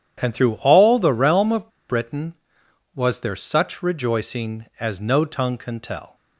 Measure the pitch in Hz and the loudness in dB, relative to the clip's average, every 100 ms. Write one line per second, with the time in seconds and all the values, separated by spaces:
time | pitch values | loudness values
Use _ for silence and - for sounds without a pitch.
0 | _ - 123 - 127 107 139 165 214 247 | _ -4 -4 0 0 2 6 6 8 4
1 | 175 117 139 180 214 226 - _ _ 120 | 2 2 2 2 2 -2 -4 _ _ -4
2 | 117 143 165 - _ _ _ _ _ - | -2 -6 -8 -10 _ _ _ _ _ -2
3 | 127 120 110 98 - 151 147 - 175 165 | -2 -2 -6 -6 -2 -2 -2 -4 -6 -2
4 | 123 113 107 123 113 110 110 - 117 92 | -2 -2 -4 -6 -8 -10 -14 -8 -6 -4
5 | 107 139 156 - 127 123 - 117 - 90 | 0 2 0 -2 -4 -4 -8 -10 -8 -10
6 | - _ _ | -10 _ _